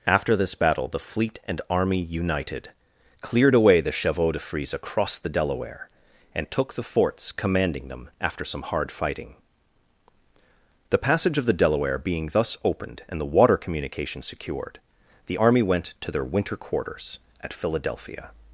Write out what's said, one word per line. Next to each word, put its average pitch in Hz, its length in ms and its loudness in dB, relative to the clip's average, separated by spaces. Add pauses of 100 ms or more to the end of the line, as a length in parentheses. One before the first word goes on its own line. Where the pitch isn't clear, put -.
After 98 280 2
this 95 200 -2
battle 76 320 2
the - 120 -6
fleet - 480 -4
and 85 220 -4
army 92 300 2
united, 82 680 -4 (520)
cleared 127 320 4
away 107 280 8
the 73 100 -2
chevaux 82 400 0
de 73 80 -6
frise 71 340 -6
across - 460 -2
the 85 100 -6
Delaware, 71 600 -4 (440)
and 78 160 -4
took - 240 -2
the 120 100 -6
forts - 480 2
commanding 92 560 0
them 62 220 -12 (100)
after - 240 -4
some 73 200 -6
hard 76 280 -4
fighting. - 440 -6 (1500)
The - 80 4
passage 151 400 2
of 127 80 0
the 117 80 4
Delaware 73 460 2
being 80 320 -4
thus - 320 2
opened - 460 -4
and 80 100 -6
the 73 60 -2
water 95 320 6
communication 71 640 -6
secured, - 580 -10 (480)
the 90 100 -4
army 120 280 4
went 90 380 0
to - 100 -6
their 73 140 -2
winter 98 320 -2
quarters - 600 -6 (220)
at - 120 -10
Philadelphia. - 800 -6 (240)